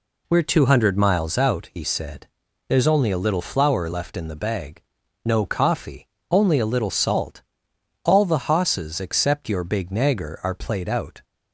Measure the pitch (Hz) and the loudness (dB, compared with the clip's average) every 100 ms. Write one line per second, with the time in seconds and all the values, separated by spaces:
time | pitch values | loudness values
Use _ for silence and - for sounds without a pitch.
0 | _ _ _ 170 156 - 127 131 107 95 | _ _ _ 0 4 2 6 6 4 4
1 | 101 90 80 120 135 85 - 87 76 - | 2 2 0 0 0 0 -6 -10 -6 -6
2 | 73 71 - _ _ _ _ 131 131 151 | -8 -10 -18 _ _ _ _ 2 2 2
3 | 120 92 104 95 - 135 147 110 82 87 | 2 0 0 -2 -2 0 2 0 -2 -4
4 | 85 92 80 78 107 110 76 78 _ _ | -6 -8 -8 -6 -4 -4 -8 -16 _ _
5 | _ _ 113 113 101 - 143 170 - 67 | _ _ 0 0 0 0 0 -2 -8 -16
6 | _ _ _ 190 208 147 110 123 104 - | _ _ _ 2 4 2 0 -2 -2 -2
7 | - 101 78 - _ _ _ _ _ _ | -2 -2 -4 -12 _ _ _ _ _ _
8 | - 190 196 151 - 160 180 - 80 82 | 2 4 4 0 2 0 0 -4 -6 -8
9 | 92 - 143 147 - 95 87 104 90 98 | -4 -2 0 -2 -2 -4 0 -2 -2 0
10 | 143 110 78 - 90 92 - 104 92 117 | 0 0 -6 -6 -6 -4 -4 -4 -2 -4
11 | 76 - _ _ _ | -4 -14 _ _ _